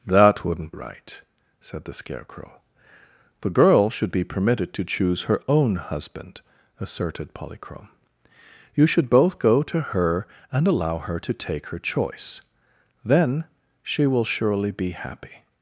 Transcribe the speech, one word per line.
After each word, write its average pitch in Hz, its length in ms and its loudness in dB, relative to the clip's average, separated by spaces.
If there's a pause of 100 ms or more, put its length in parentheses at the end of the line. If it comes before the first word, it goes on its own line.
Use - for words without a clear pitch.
"That 101 380 6
wouldn't 82 300 -6
right," - 500 -16 (400)
said - 240 -14
the 73 80 -10
Scarecrow. - 680 -14 (800)
"The 101 80 -2
girl 117 400 6
should 107 220 -4
be 92 120 0
permitted 104 500 0
to 95 120 -6
choose 90 380 -2
her 107 240 0
own 139 280 2
husband," - 680 -10 (380)
asserted - 540 -8
Polychrome. - 560 -14 (840)
"You 151 140 6
should 147 220 2
both 151 300 4
go 120 240 4
to 160 180 -4
her 87 460 0 (240)
and 143 160 0
allow 85 320 0
her 85 200 -6
to 117 160 -6
take - 340 -6
her 87 120 -10
choice. - 600 -6 (640)
Then 143 400 2 (380)
she - 240 0
will 123 180 2
surely 104 460 0
be 92 200 -4
happy." - 520 -14 (200)